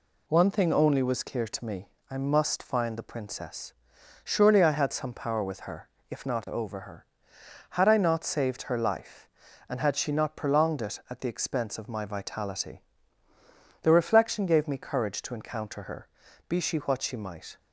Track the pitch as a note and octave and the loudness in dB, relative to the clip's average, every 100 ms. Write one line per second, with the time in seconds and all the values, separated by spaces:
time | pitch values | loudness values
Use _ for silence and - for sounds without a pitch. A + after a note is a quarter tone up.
0 | _ _ _ D#3+ F#3+ G3+ F3 C#3+ D3+ C#3 | _ _ _ 4 4 4 4 6 6 4
1 | B2+ B2+ - B2+ A2 - A2+ F#2+ - _ | 2 0 -2 -4 -4 -4 -6 -6 -8 _
2 | _ C3+ C3+ D3+ D3+ - - B2+ A#2 A2 | _ -4 2 2 2 -6 -4 -2 -2 -4
3 | - A#2+ G#2 - D#2+ - - _ _ _ | -8 -10 -10 -10 -10 -12 -16 _ _ _
4 | - - - - G#3 G#3 E3 D3 C#3 - | -20 -20 -8 4 6 8 6 4 0 -2
5 | B2+ A#2+ A#2+ A2+ F#2+ F#2+ - E2+ - _ | -8 -6 -4 -2 -2 -4 -8 -10 -12 _
6 | _ C3 C#3 A#2+ - G#2+ G#2+ G2 F#2+ E2+ | _ -8 -4 -4 -2 -4 -4 -6 -10 -14
7 | _ _ _ - - - - - G3 A3 | _ _ _ -20 -20 -20 -8 2 4 6
8 | F3+ D#3+ - - C3+ A#2+ - A#2+ A2+ F2 | 4 2 -2 0 0 -2 -4 0 2 0
9 | - - _ _ - - - B2+ D3 C3+ | -8 -20 _ _ -20 -20 -10 -2 0 0
10 | - D3 D#3 - C#3 D3 D#3+ D3 G#2 - | -2 0 -2 -2 2 4 4 0 -4 -8
11 | _ A2+ B2 - - C3 A2+ - G#2 A2+ | _ -6 -6 -4 -4 -2 -2 -8 -8 -6
12 | G#2 G#2 - - G2+ F#2+ - - _ _ | -4 -6 -6 -6 -6 -4 -8 -10 _ _
13 | _ _ _ _ _ _ _ _ D#3+ E3 | _ _ _ _ _ _ _ _ 4 4
14 | - A3 A3 - F#3 D#3+ D3 C#3 - C#3 | 6 4 4 -4 2 2 2 -6 -2 -2
15 | G#2+ - - A#2 - A2+ G#2+ - G2 - | -2 -4 -8 -10 -8 -8 -6 -10 -10 -10
16 | - _ - - _ F3 - D#3 - C3 | -12 _ -20 -20 _ -4 -2 -4 -2 -2
17 | - A#2 G2+ E2+ - - _ | -2 -6 -8 -10 -14 -18 _